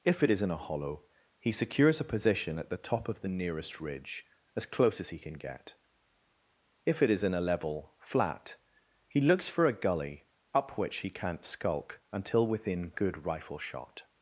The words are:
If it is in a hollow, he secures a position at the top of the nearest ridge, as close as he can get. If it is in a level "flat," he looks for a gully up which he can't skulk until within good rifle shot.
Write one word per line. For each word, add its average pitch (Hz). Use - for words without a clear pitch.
If 175
it 143
is 101
in 95
a 80
hollow, 73
he 117
secures 143
a -
position 101
at -
the 92
top -
of 113
the 98
nearest 87
ridge, 71
as 110
close -
as 92
he 82
can 78
get. 69
If 160
it 123
is 98
in 92
a 87
level 82
"flat," -
he 143
looks 180
for 170
a 135
gully 78
up -
which -
he 98
can't 87
skulk -
until 113
within 90
good 87
rifle 80
shot. -